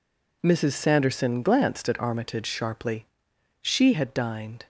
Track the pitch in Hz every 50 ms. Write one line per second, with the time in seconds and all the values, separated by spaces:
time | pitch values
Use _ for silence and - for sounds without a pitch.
0 | _ _ _ _ _ _ _ _ - 175 175 160 - 143 131 - - 160 151 151
1 | 131 131 - - 135 123 120 123 120 185 233 285 - 110 - - - - 117 -
2 | 120 120 117 117 117 - - 113 104 - - - 120 113 117 _ - 120 113 110
3 | - _ _ _ _ _ _ _ _ _ _ _ - - - - 262 262 233 151
4 | 139 120 _ 131 120 113 110 110 110 110 117 120 -